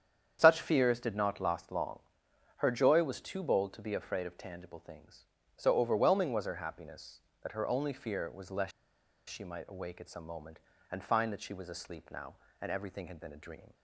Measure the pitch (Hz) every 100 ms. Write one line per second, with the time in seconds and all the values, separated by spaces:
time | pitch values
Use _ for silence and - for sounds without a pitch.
0 | _ _ _ - 160 165 - 147 127 120
1 | 120 101 101 - 90 85 - 90 76 -
2 | _ _ _ _ _ _ 135 120 135 156
3 | 156 120 - 190 156 104 98 - 107 98
4 | - 95 90 - 98 87 87 82 - 76
5 | - - _ _ _ _ - 117 117 107
6 | 131 196 165 113 98 87 80 - 76 78
7 | - - _ _ - 107 - 127 147 131
8 | 113 98 82 95 92 98 95 - _ _
9 | _ _ - - 92 87 - 95 90 87
10 | - - 80 82 78 80 _ _ _ 95
11 | - 113 113 101 - 95 87 85 - 82
12 | - 73 69 80 _ _ 98 95 98 101
13 | 85 85 85 73 85 80 - -